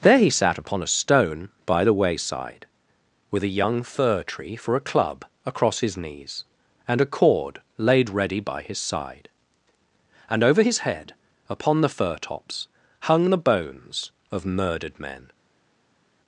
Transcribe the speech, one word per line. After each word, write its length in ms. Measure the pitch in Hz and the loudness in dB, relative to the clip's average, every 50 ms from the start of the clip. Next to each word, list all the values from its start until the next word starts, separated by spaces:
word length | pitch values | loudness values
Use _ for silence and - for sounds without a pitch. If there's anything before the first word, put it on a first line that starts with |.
There 160 | - 196 254 | 8 6 6
he 140 | 269 220 147 | 8 6 2
sat 260 | - - 98 87 82 | 2 2 2 2 0
upon 240 | - - - - 95 | -2 -6 -6 -6 -4
a 60 | 82 | -4
stone 600 | - - - - - 143 135 107 82 78 78 90 101 _ _ _ | -4 -4 -4 2 2 4 4 4 2 -2 -8 -10 -14 _ _ _
by 160 | - 87 85 98 | 0 2 4 4
the 100 | 113 107 | 4 2
wayside, 720 | 98 101 90 85 78 - - - 65 64 60 - _ - _ _ _ _ _ _ _ _ _ _ _ _ _ | 2 2 0 0 -2 -6 -6 -6 -8 -8 -10 -14 _ -20 _ _ _ _ _ _ _ _ _ _ _ _ _
with 140 | - 101 95 | -4 -4 -2
a 180 | 101 95 98 | -2 0 0
young 240 | 101 107 120 120 | 0 0 0 -2
fir 400 | 120 - - - 135 120 104 90 | -6 -6 -4 0 0 0 0 0
tree 320 | 80 - - - 67 80 110 | -4 -8 -12 -12 -10 -12 -12
for 220 | 113 - - 117 | -8 -4 -2 -2
a 100 | 139 135 | -2 -2
club 380 | - - 151 98 76 69 65 - _ _ _ _ | 0 0 0 0 0 -6 -12 -18 _ _ _ _
across 360 | 131 - - 127 113 - - | -10 -2 2 2 2 2 0
his 160 | - 107 90 | -4 -4 -4
knees, 480 | 92 85 78 71 71 69 - - - - _ _ _ _ _ _ _ _ | -6 -10 -10 -12 -14 -16 -14 -16 -16 -16 _ _ _ _ _ _ _ _
and 140 | - 123 123 | -2 0 0
a 60 | 139 | 0
cord 520 | 139 - - 180 156 113 80 69 69 71 - _ _ _ | -2 2 4 4 4 4 4 -2 -6 -12 -16 _ _ _
laid 320 | - 110 120 131 131 127 110 | 0 2 4 4 4 4 2
ready 300 | 95 101 98 92 92 104 | 0 -2 -2 0 -2 -4
by 240 | 104 - 67 76 | -4 -6 -8 -8
his 160 | - - 101 - | -10 -10 -10 -8
side; 500 | - - 101 80 69 65 64 65 _ - _ _ _ _ _ _ _ _ _ _ _ _ _ _ _ _ _ _ - - | -6 -4 -4 -6 -6 -8 -12 -18 _ -20 _ _ _ _ _ _ _ _ _ _ _ _ _ _ _ _ _ _ -6 -2
and 140 | 113 110 113 | 2 4 6
over 180 | 123 151 208 | 6 6 6
his 200 | 214 240 220 - | 4 4 2 0
head, 340 | - 135 92 78 - - - _ _ _ _ _ _ | -2 -4 -4 -6 -10 -18 -20 _ _ _ _ _ _
upon 320 | _ 101 _ - 156 156 156 | _ -10 _ 0 0 2 2
the 100 | 156 | 2
fir 280 | 139 - - 101 87 78 | 0 0 0 -2 -2 -2
tops, 500 | - - - - - _ - - - - _ _ _ _ _ _ _ | -6 -8 -12 -12 -12 _ -14 -12 -12 -12 _ _ _ _ _ _ _
hung 280 | - - 160 165 175 180 | 0 2 2 4 4 2
the 160 | 185 175 160 | 2 2 2
bones 640 | 135 110 92 82 71 65 67 - - - - - - _ _ _ _ | 2 2 2 0 -6 -12 -16 -18 -10 -10 -10 -10 -10 _ _ _ _
of 160 | - 95 85 | -8 -6 -4
murdered 520 | 95 90 95 95 90 82 82 85 78 - - | -2 -2 -2 -2 -2 -4 -4 -8 -10 -12 -12
men. 300 | 76 69 67 65 65 64 _ _ _ _ _ _ _ _ _ _ _ _ _ _ _ _ _ _ _ | -14 -14 -14 -16 -20 _ _ _ _ _ _ _ _ _ _ _ _ _ _ _ _ _ _ _ _